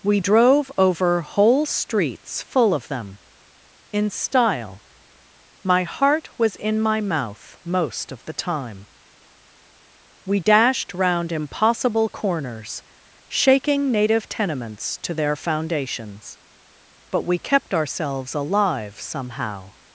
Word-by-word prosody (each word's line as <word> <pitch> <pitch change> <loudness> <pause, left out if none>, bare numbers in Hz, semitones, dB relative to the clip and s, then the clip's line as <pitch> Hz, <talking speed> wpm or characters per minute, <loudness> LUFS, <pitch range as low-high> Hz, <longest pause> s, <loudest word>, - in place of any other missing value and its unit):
We 205 +1 +3
drove 240 +8 +5
over 180 -2 +3
whole 230 - +4
streets - - -2
full 235 -6 +2
of 145 -9 -2
them, 105 -8 -7 0.7
in 210 0 0
style. 150 - 0 0.8
My 185 -1 +4
heart 280 - +1
was 225 -3 +2
in 215 +1 -1
my 220 0 +1
mouth 145 - -4
most 175 -5 -2
of 130 - -13
the 155 - -8
time. 120 - -5 1.4
We 200 +1 0
dashed 215 +4 +4
round 175 -2 0
impossible 220 - +1
corners, 125 - -5 0.4
shaking 280 +1 +3
native 220 0 +2
tenements 130 - -4
to 170 - -5
their 150 -1 0
foundations. 145 -10 -4 0.7
But - - 0
we 175 0 0
kept 275 0 0
ourselves 140 -4 -2
alive 145 - -1
somehow. 110 - -7
180 Hz, 110 wpm, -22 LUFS, 140-220 Hz, 1.4 s, drove